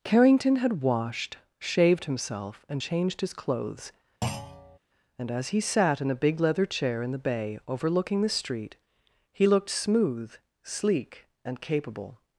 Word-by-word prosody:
Carrington 265 +3 +7
had 250 - 0
washed, 120 -2 -1 0.2
shaved 175 0 +4
himself, 105 -7 -6
and 140 -1 -5
changed 175 +6 -2
his 190 - -3
clothes; - - -5 1.3
and 125 -1 -7
as 125 +2 -4
he 215 +1 +1
sat 175 -9 +2
in 135 - -1
a 135 - 0
big 150 +5 +1
leather 165 +4 +3
chair 125 -10 -2
in 120 +1 -4
the 135 - -4
bay, 115 -5 -4
overlooking 175 - 0
the 215 - +2
street, 115 - -4 0.5
he 195 - +4
looked 200 0 +4
smooth, 200 - 0 0.3
sleek, - - -2 0.2
and 125 0 -8
capable. 125 -7 -5
150 Hz, 145 wpm, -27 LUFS, 125-195 Hz, 1.3 s, Carrington